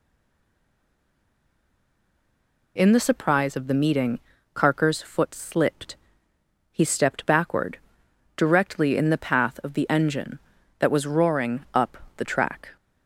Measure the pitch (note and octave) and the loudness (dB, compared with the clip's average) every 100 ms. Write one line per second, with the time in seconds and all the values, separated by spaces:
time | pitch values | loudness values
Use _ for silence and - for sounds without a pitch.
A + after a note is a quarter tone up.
0 | _ _ _ _ _ _ _ _ _ _ | _ _ _ _ _ _ _ _ _ _
1 | _ _ _ _ _ _ _ _ _ _ | _ _ _ _ _ _ _ _ _ _
2 | _ _ _ _ _ _ _ - F#3+ A#3 | _ _ _ _ _ _ _ 2 4 4
3 | - B3+ - C#3+ C#3 C#3 C3 C3+ D3+ C#3 | 2 -2 0 0 0 -4 -2 0 2 0
4 | B2 A#2 _ _ _ - C#3+ - D#3 D#3 | -2 -4 _ _ _ 0 2 4 0 0
5 | - - D3+ - - E3 D3 _ - - | -6 -4 -4 -4 -6 0 0 _ -20 -20
6 | _ _ _ _ _ _ _ - D#3+ - | _ _ _ _ _ _ _ -2 -2 2
7 | C#3 - - D#3 F3 - - - _ _ | -2 0 0 0 0 -6 -6 -12 _ _
8 | _ _ _ - D#3+ F3 G3 - D3 B2+ | _ _ _ -2 2 4 2 -2 0 2
9 | D#3 D#3 - C3 A#2+ - D3 C#3+ - D#3 | 0 -2 0 0 0 -4 -8 -6 0 0
10 | D#3 C#3+ - - _ _ _ _ C3+ D3 | 0 -2 -10 -16 _ _ _ _ 0 0
11 | C#3+ D3+ E3+ D3 A#2+ B2 - B2+ B2 - | 0 0 2 0 -4 -6 -4 -2 -2 -6
12 | - - - - - - - - _ _ | -20 -12 -6 -4 -4 -6 -20 -20 _ _